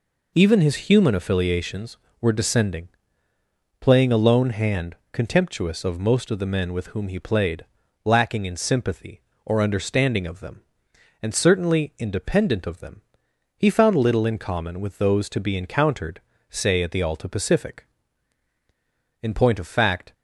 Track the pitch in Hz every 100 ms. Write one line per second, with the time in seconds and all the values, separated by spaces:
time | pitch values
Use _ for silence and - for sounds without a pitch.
0 | _ _ _ 165 196 220 151 - - 208
1 | 170 95 - 92 90 87 87 95 113 -
2 | _ _ 117 110 107 123 104 82 90 _
3 | _ _ _ _ _ _ _ _ - 131
4 | 131 113 113 120 127 104 107 95 85 -
5 | _ - 117 175 185 - 85 82 95 87
6 | 101 123 - 104 95 95 87 90 - 110
7 | 101 92 - 110 95 82 - _ _ _
8 | 107 113 113 110 95 90 - 131 98 90
9 | 92 92 _ _ - 110 104 98 - 131
10 | 135 107 85 85 - - _ _ _ _
11 | _ _ 113 - 165 190 175 160 147 _
12 | 113 92 - 196 214 101 85 82 - -
13 | _ _ _ _ _ _ 208 214 220 170
14 | 120 117 113 110 - 87 82 87 101 -
15 | 101 101 101 110 98 95 92 - 151 123
16 | 82 85 _ _ _ - 104 92 87 98
17 | 85 80 95 104 - 165 - - _ _
18 | _ _ _ _ _ _ _ _ _ _
19 | _ _ 113 101 123 104 92 - 107 90
20 | - _